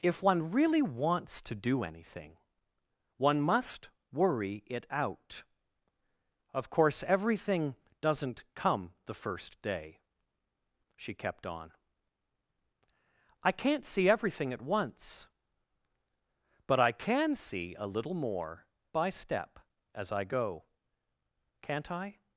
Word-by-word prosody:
"If 175 0 +2
one 170 -5 +4
really 315 +5 +5
wants 165 - 0
to 115 - -7
do 120 +5 +1
anything 80 -1 -12 0.8
one 145 +2 +5
must 235 +12 +1 0.2
worry 115 - +1
it 120 -1 -6
out; - - -4 1.1
of - - -4
course 155 -3 +4
everything 195 - +2 0.3
doesn't 140 -5 0
come 90 -2 +1
the - - -8
first - - -8
day," 80 +1 -5 1.0
she - - -8
kept - - -6
on. 80 -2 -8 1.7
"I 185 - +6
can't 275 +7 +1
see 190 -2 +4
everything 200 - +3
at 125 - -7
once; 200 - -2 1.4
but 135 -1 +4
I 120 -1 +8
can 280 - +2
see 90 - -5
a 105 - -6
little 110 - -3
more 95 - -4 0.3
by 165 +3 +2
step 190 - -4 0.4
as - - -7
I 100 -1 0
go; 95 - -2 1.0
can't 145 +1 -4
I?" 190 +3 -6
150 Hz, 115 wpm, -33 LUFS, -, 1.7 s, I